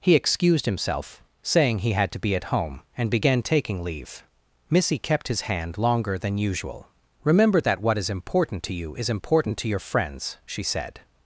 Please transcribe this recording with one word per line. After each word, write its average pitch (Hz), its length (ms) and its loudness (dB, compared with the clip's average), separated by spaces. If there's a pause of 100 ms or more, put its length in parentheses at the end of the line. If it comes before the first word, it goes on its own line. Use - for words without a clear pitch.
He 175 140 6
excused 170 500 2
himself, 82 580 -4 (200)
saying 127 360 2
he 110 140 0
had 98 180 2
to 95 80 -8
be 98 160 0
at 90 100 -4
home, 80 360 -2 (160)
and 117 140 0
began 120 320 2
taking 107 400 -2
leave. 78 400 -8 (440)
Missy 165 300 2
kept - 300 -2
his 110 140 -2
hand 85 360 -4
longer 107 400 0
than 101 220 -2
usual. 92 480 -4 (360)
"Remember 190 380 4
that 98 200 0
what 110 180 2
is 98 100 -4
important 101 540 -2
to 92 100 -6
you 82 220 -6
is 113 140 -4
important 113 500 0
to - 80 -6
your 101 120 0
friends," 76 640 -4
she - 200 -8
said. - 380 -6 (240)